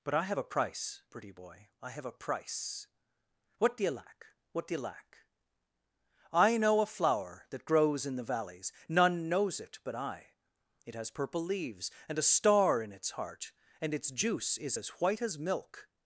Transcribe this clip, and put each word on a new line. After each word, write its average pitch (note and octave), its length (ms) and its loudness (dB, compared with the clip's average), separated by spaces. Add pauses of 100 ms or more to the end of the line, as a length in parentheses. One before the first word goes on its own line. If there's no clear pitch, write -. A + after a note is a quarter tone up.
But C#3 120 -2
I E3 80 4
have F#3+ 160 -2
a C3 60 -2
price, - 680 -4
pretty G#2 220 -14
boy, F#2 360 -18 (140)
I B2 80 -8
have B2+ 160 -10
a B2 80 -6
price. - 760 -8 (680)
What A#3+ 180 2
d'ye F#3+ 140 2
lack? - 380 -10 (260)
What E3 140 -4
d'ye E3+ 100 -4
lack? A2+ 400 -10 (1120)
I G#3 260 6
know G#3+ 220 4
a G#3+ 60 4
flower G#2+ 640 0
that C3 160 -10
grows D#3 400 4
in C3+ 100 -4
the B2 80 -4
valleys, G#2 480 -4 (160)
none F3 400 2
knows F#3 320 0
it - 240 -14
but A#2 120 -6
I. A2+ 320 -8 (580)
It A2+ 100 -12
has A2+ 160 -8
purple D3 320 -4
leaves, E3 480 -4 (160)
and D3+ 100 -4
a D#3 40 0
star F#3+ 600 6
in G#2 120 -8
its - 180 -8
heart, F2 400 -8 (300)
and D#3 120 -2
its C#3+ 160 -4
juice D3 480 -2
is C3+ 200 -4
as G#2+ 140 -6 (120)
white G3 200 2
as F#3+ 180 -4
milk. - 500 -4 (160)